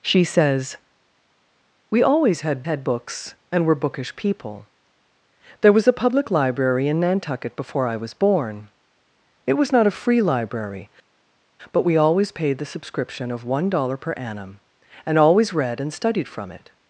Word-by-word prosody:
She 185 -2 +4
says: 145 -6 +1 1.1
"We 225 +2 +4
always 255 - +3
had 145 -5 -3
had 150 -5 -4
books, 120 -2 -5 0.2
and 175 -2 +1
were 160 - +5
bookish 140 -3 -5
people. 105 - -6 0.9
There 210 - +9
was 220 +2 +3
a - - +9
public 250 +1 0
library 130 -3 +1
in 155 +3 0
Nantucket 175 -10 -2
before 135 -1 -3
I 115 - -3
was 115 0 -9
born. 120 - 0 0.8
It - - +4
was 290 -3 +1
not 230 -4 +6
a 205 - -3
free 240 -1 +2
library, 110 - -3 0.8
but - - +1
we 165 -2 +3
always 175 +7 +3
paid 145 -5 -2
the 150 - -7
subscription 140 -5 -7
of 120 0 -8
one 135 +10 -1
dollar 135 -8 -1
per 165 +4 -6
annum, 100 -6 -10 0.4
and 155 0 +1
always 185 +8 +6
read 130 -5 -2
and 150 +2 -5
studied 225 - -2
from 100 -4 -11
it. - - -19
150 Hz, 165 wpm, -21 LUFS, 125-185 Hz, 1.1 s, There